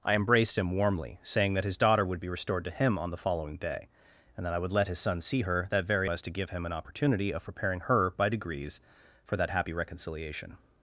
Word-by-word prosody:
I 105 - +4
embraced 115 +1 +5
him 90 -4 0
warmly, 95 -3 0
saying 100 -2 +2
that 95 -1 +1
his 95 -2 -2
daughter 110 -1 +6
would 90 -2 -4
be 90 - -8
restored 90 0 -3
to 90 - -5
him 115 +3 +2
on 85 0 -5
the 85 - -7
following 80 -4 -3
day, - - -6 0.5
and - - -8
that 85 - -3
I - - 0
would 90 +2 -4
let 100 -1 +4
his 90 -1 -3
son 85 0 +3
see 130 +8 +3
her 90 -1 0
that 100 -3 +2
very 95 -1 +2
as 85 0 -1
to - - -6
give 95 +1 -5
him 90 -2 -6
an 85 - -5
opportunity 100 - 0
of - - -7
preparing 95 -2 -3
her 90 +1 +3
by 100 +2 +2
degrees 85 -10 -5 0.4
for - - -3
that - - +1
happy 80 - -1
reconciliation. 80 -2 -6
90 Hz, 240 wpm, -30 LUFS, 85-100 Hz, 0.5 s, daughter